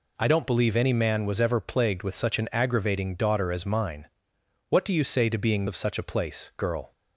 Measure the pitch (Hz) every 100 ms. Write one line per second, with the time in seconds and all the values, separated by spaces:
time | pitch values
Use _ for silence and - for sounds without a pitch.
0 | _ - 117 160 127 120 120 107 131 120
1 | 113 110 101 101 117 117 - 131 117 90
2 | 98 - 117 - 113 113 127 117 101 98
3 | 95 90 107 107 90 90 95 107 98 76
4 | - _ _ _ _ _ _ 170 - 170
5 | 135 - 117 107 110 107 98 - 107 -
6 | - 113 82 - - - 92 82 67 _
7 | _